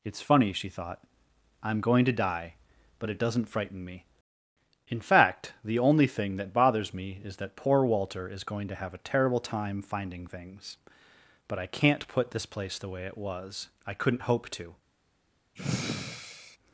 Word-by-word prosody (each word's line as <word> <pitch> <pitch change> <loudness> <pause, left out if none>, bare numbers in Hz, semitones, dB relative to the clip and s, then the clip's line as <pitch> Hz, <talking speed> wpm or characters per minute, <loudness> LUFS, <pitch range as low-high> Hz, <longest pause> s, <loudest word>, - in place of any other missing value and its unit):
It's 105 - -8
funny, 130 -9 +6
she 100 +1 -4
thought. 95 - -9 0.6
I'm 110 0 -1
going 120 +4 +5
to 130 - +5
die, 85 -8 -2 0.4
but 110 -2 -5
it 100 - -8
doesn't 115 -1 0
frighten 100 -4 -5
me. 90 0 -14 0.8
In 120 - -5
fact, 105 - +6
the 110 +2 -1
only 140 +3 +7
thing 105 -6 -4
that 100 +2 -7
bothers 120 -6 +4
me 95 +1 -9
is 100 -2 -11
that 100 0 -9
poor 135 -1 +4
Walter 95 -5 -1
is 95 0 -10
going 105 -1 -6
to 95 - -7
have 95 0 -8
a - - -13
terrible 130 -2 +3
time 105 -3 -5
finding 95 -3 -7
things. 90 +3 -14 0.7
But 105 - -4
I 90 - -5
can't 145 +9 +3
put 125 -2 -1
this 115 - -4
place 95 -3 -7
the 100 - -10
way 90 0 -9
it 95 +3 -10
was. 95 -1 -8 0.2
I - - -6
couldn't 125 -1 0
hope 120 -1 0
to. 85 -1 -10
100 Hz, 170 wpm, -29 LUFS, 95-120 Hz, 0.8 s, only